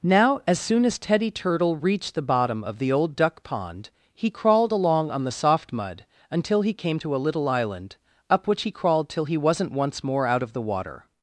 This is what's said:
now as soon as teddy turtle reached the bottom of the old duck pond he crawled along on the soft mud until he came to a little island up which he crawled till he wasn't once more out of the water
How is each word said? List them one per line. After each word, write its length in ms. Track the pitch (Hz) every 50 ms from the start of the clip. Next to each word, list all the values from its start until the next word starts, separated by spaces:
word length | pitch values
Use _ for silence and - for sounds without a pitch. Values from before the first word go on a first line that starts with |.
| -
now 380 | 175 185 196 226 262 277 262 -
as 120 | - 180 -
soon 240 | - - 226 240 240
as 140 | 240 -
teddy 320 | - - - 214 214 226 220
turtle 460 | - - - 185 170 160 175 170 165
reached 400 | 151 139 190 202 196 - - -
the 80 | 160 143
bottom 400 | 127 131 123 123 120 113 110 104
of 160 | 101 107 110
the 120 | 135 131
old 240 | 135 143 165 165 143
duck 280 | - 160 165 _ - _
pond 480 | - 139 107 92 85 85 92 107 - _ _ _ _ _
he 160 | - - 226
crawled 400 | - - - 220 214 220 233 226
along 400 | 220 202 180 170 160 160 156 151
on 140 | 117 139 131
the 60 | 131
soft 400 | 117 - - 151 156 160 - -
mud 340 | 127 117 101 95 92 95 - _ _ _ _ _
until 320 | - 170 - - 214 208 202
he 100 | 220 214
came 260 | - - 170 160 156
to 160 | - 156 139
a 20 |
little 320 | 131 135 156 156 165 143 139
island 480 | 131 123 117 107 98 87 92 101 - _ _ _ _ _ _ _
up 160 | 190 190 -
which 160 | 208 208 -
he 80 | - 214
crawled 380 | - - - 175 160 160 156 -
till 160 | - 165 156
he 120 | 143 165
wasn't 360 | 156 147 156 135 - 190 131
once 280 | 127 135 139 143 - -
more 220 | - 135 131 139 135
out 160 | 120 123 127
of 120 | 127 110
the 80 | 113 131
water 480 | 113 107 101 92 92 80 67 - - _ _ _